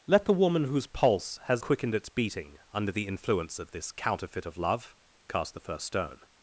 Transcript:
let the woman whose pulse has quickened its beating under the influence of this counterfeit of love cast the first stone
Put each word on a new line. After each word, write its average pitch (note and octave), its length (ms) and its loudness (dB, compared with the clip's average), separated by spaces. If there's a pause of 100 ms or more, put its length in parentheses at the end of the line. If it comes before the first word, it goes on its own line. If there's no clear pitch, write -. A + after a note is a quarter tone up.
let G3+ 180 6
the G#3+ 80 4
woman F3 300 4
whose C#3 240 0
pulse - 560 2
has B2 200 0
quickened A#2+ 360 0
its - 160 -4
beating F2 480 -4 (160)
under G2+ 180 0
the G#2 160 -4
influence F#2 520 -2
of E2 120 -12
this - 220 -10
counterfeit F#2+ 520 -6
of F2 120 -10
love F#2 380 -2 (340)
cast - 240 -6
the - 80 -16
first D#2 240 -10
stone D#2+ 380 -6 (180)